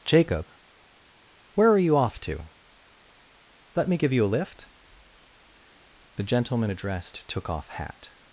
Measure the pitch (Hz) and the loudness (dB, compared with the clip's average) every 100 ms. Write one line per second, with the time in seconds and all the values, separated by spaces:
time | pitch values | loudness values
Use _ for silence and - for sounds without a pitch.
0 | - 156 160 82 - - - - _ - | 4 4 4 -2 -6 -20 -20 -20 _ -20
1 | - - - - - - 226 208 170 147 | -20 -20 -20 -20 -6 2 4 6 4 4
2 | 120 - - 71 78 - - - - - | 2 -2 -8 -8 -10 -20 -20 -20 -20 -20
3 | - - - - - - - 175 170 175 | -20 -20 -20 -20 -20 -20 -8 -4 -2 0
4 | 143 127 101 117 185 - - - - - | 2 2 2 0 -4 -12 -20 -20 -20 -20
5 | - - - - - - - - - - | -20 -20 -20 -20 -20 -20 -20 -20 -20 -20
6 | - - 104 123 120 120 107 95 101 92 | -16 -10 -2 -2 0 -2 -2 -4 -6 -6
7 | - - - - - 80 - - - - | -8 -12 -10 -10 -6 -8 -8 -12 -12 -12
8 | - - - | -20 -20 -20